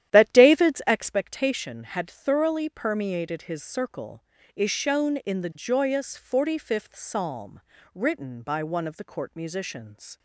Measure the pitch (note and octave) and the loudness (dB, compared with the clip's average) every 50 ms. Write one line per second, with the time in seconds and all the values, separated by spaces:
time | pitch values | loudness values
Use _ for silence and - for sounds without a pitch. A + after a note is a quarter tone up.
0 | _ _ - G#3 A3 - - B3 B3 C#4+ D#4+ - F4 E4 C#4 - - - A3+ - | _ _ 8 8 8 10 10 10 10 10 10 6 4 2 2 0 -2 -2 -2 -2
1 | - - - G3+ - - - - C4+ C4+ B3+ - - - A#2 A#2 A2+ - - F#3 | -2 -4 -4 -4 -4 -4 -8 -4 -4 -4 -4 -4 -8 -10 -12 -12 -14 -8 -6 -6
2 | F3+ - - - - - C#4 D4 D#4 D#4+ D#4+ D#4 D#4 D#4 _ - - A3 G#3+ G#3+ | -6 -8 -12 -6 -2 0 2 2 2 0 0 -2 -6 -8 _ -6 -4 -4 -2 -2
3 | G#3 G3 F3+ F3 E3+ E3 E3 D#3+ - - E3 D3 - - - B3+ B3+ - - - | -2 -2 -4 -4 -4 -6 -8 -10 -8 -10 -10 -10 -10 -8 -6 -6 -6 -6 -8 -12
4 | A2+ G#2+ A2 A#2+ _ _ _ _ - _ _ - G3+ G3+ - - - C#4+ C#4 D4 | -12 -12 -14 -20 _ _ _ _ -20 _ _ -4 -4 -2 -2 -2 -2 0 0 0
5 | D4 D4 D4 C#4+ - B3+ G#3+ F#3+ F3+ E3+ E3 - - - B3 C4+ C#4 C4+ C4+ C#4 | 0 -2 -2 -4 -4 -4 -4 -4 -4 -6 -10 -10 -4 -2 0 0 0 0 -2 -4
6 | C4 - - - _ _ - B3+ D4 D#4 D#4+ D#4 - - A#3 G#3+ - _ - - | -6 -8 -16 -20 _ _ 0 0 0 0 -2 -6 -4 -4 -6 -6 -6 _ -20 -20
7 | - - - G#3+ F3+ D#3+ C3 A#2 G2+ G2 - - _ _ - - - _ _ F#3 | -16 -6 -6 -4 -4 -4 -6 -10 -12 -14 -18 -20 _ _ -20 -20 -20 _ _ -4
8 | G#3+ D4+ E4 - C#3 C3 B2 A#2 A#2 C#3+ D3 D#3 D#3 D#3 F3 F3 E3 D#3 D#3 - | -2 -2 -2 -4 -10 -12 -12 -12 -6 -4 -4 -4 -4 -4 -4 -4 -4 -6 -10 -12
9 | D3+ - - E3 C3+ - _ E3 E3 D#3+ E3 F#3+ F#3 - - C3 A2 G#2+ G#2 _ | -18 -12 -8 -10 -10 -8 _ -10 -10 -8 -8 -8 -8 -8 -12 -14 -16 -18 -20 _
10 | - - - _ | -20 -20 -20 _